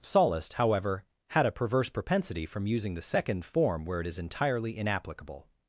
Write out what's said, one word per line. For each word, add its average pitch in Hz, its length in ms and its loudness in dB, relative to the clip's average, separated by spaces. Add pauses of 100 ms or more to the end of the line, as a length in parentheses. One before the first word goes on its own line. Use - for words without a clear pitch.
Sallust, 104 520 4
however, 101 520 2 (280)
had 151 140 4
a 110 60 2
perverse 123 380 0
propensity 101 560 -2
from 101 200 -4
using 104 280 0
the 85 80 -6
second 95 420 0
form 95 400 0
where 87 160 -2
it 85 80 -4
is 85 100 -6
entirely 113 600 -2
inapplicable. 82 720 -6 (180)